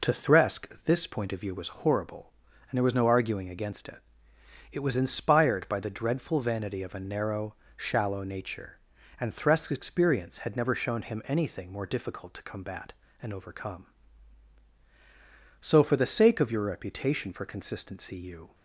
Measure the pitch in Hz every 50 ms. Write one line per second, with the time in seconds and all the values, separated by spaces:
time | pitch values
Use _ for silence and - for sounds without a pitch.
0 | - - 117 - - - 147 160 143 101 - - - - - - _ - 170 170
1 | - - - 120 101 95 98 90 101 98 90 95 85 - - - - 160 139 104
2 | 85 - - - - - _ _ _ _ _ - - - - 127 127 127 117 127
3 | 117 117 120 123 117 110 107 98 95 92 90 90 107 104 101 - - - - -
4 | _ _ _ _ _ _ _ _ - - - - - - - 147 139 143 117 127
5 | 131 131 - - - - 151 156 160 135 107 92 - - 104 101 95 104 98 -
6 | 113 117 127 135 - - 165 147 120 120 113 110 107 101 101 95 95 92 - 98
7 | 95 95 101 104 107 107 107 107 107 107 - _ _ - - - - - - 117
8 | 104 101 98 98 98 95 98 95 92 - - - - - - _ _ _ _ _
9 | - - - - 127 113 - - - 147 156 156 - - 143 - - - - -
10 | 175 175 143 98 87 - - - - 117 104 127 120 127 120 - - - 117 117
11 | 107 - 113 110 - - 139 165 160 127 - - 92 90 95 101 98 - - 123
12 | - 120 - - - - _ - - - - 101 92 95 92 85 - - - _
13 | _ _ _ _ - 110 101 95 - - - - - 107 92 87 92 _ _ _
14 | - _ - - - - - - - _ _ _ _ _ _ _ _ _ _ _
15 | - - - - - - - - - - _ _ - - - 156 147 - 147 131
16 | 131 - - - 214 233 226 - 147 113 113 107 104 101 90 - - 101 - -
17 | - 135 151 - - 101 90 - 98 - - 101 - - 110 - - - 98 92
18 | - - 98 90 90 90 85 82 82 - _ _